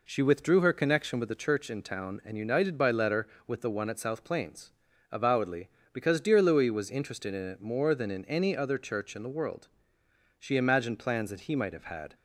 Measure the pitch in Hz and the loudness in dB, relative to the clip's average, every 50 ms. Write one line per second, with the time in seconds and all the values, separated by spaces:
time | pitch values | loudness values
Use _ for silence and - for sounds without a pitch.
0 | _ - - - 139 135 143 - - 156 175 190 175 175 - - 156 139 151 147 | _ -6 -2 2 4 4 4 4 4 4 4 6 6 4 4 4 2 2 2 2
1 | - - - 120 117 107 110 - - - 147 135 - - 113 104 - - 98 95 | 0 -2 -4 -4 -4 -4 -6 -4 0 0 0 0 -2 -6 -10 -8 -8 -8 -8 -6
2 | 95 95 98 - - 107 110 107 107 110 123 160 196 190 160 135 143 123 117 113 | -6 -8 -10 -10 -10 -10 -8 -6 -2 0 0 2 2 0 0 2 2 2 4 2
3 | 110 107 104 107 107 - - - _ - 120 - - 117 104 104 107 107 110 - | 2 2 2 0 -2 -6 -16 -20 _ -8 -8 -4 -4 -4 -2 -2 -4 -4 -6 -4
4 | - 113 113 - _ - 170 160 101 73 - - - - _ _ _ _ _ _ | -6 -6 -6 -6 _ -4 -4 -4 -4 -6 -10 -18 -20 -20 _ _ _ _ _ _
5 | _ _ - 110 113 120 123 117 104 87 87 85 92 _ _ _ _ _ _ 127 | _ _ -6 0 2 2 4 2 0 -2 -6 -10 -10 _ _ _ _ _ _ -2
6 | - 160 170 156 - 214 220 208 190 175 160 147 131 120 107 107 101 95 117 135 | 2 2 2 2 4 6 6 6 8 6 6 6 6 4 2 -2 -4 -4 -6 -6
7 | 143 - 120 - - 104 98 98 95 92 95 95 101 110 117 131 143 156 156 127 | -6 -6 -10 -8 -8 -6 -6 -4 -6 -8 -8 -10 -6 -4 -2 0 2 0 0 0
8 | 117 101 98 95 95 - 143 170 190 196 170 127 143 131 139 131 - - 117 101 | -2 -4 -4 -6 -6 -4 -2 0 0 0 0 -2 -2 -2 -2 -4 -4 -4 -4 -4
9 | 101 - - 104 107 127 135 160 156 107 - - - _ _ _ _ _ _ _ | -4 -6 -12 -10 -10 -8 -6 -4 -4 -4 -6 -10 -14 _ _ _ _ _ _ _
10 | _ _ _ _ _ _ _ _ - - 139 131 127 127 131 135 113 117 113 - | _ _ _ _ _ _ _ _ -4 0 2 2 4 6 4 4 2 0 -6 -4
11 | - 127 120 113 107 95 101 92 - - 156 135 107 92 82 80 - - 85 80 | -2 -2 -2 -2 -2 -4 -8 -10 -6 -4 -2 -2 -2 -4 -6 -10 -12 -10 -10 -10
12 | 76 71 - _ | -10 -12 -14 _